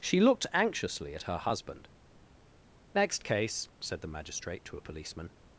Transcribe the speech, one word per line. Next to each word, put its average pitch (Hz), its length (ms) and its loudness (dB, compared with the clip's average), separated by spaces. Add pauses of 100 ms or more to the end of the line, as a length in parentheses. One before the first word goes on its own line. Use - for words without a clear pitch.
She - 160 4
looked 226 320 6
anxiously 98 600 0
at - 160 -6
her 87 80 0
husband." - 500 -4 (1080)
Next 202 280 4
case," 110 440 0 (120)
said - 220 -6
the 90 60 -8
magistrate 78 580 -8
to - 120 -10
a - 40 -12
policeman. 80 500 -12 (300)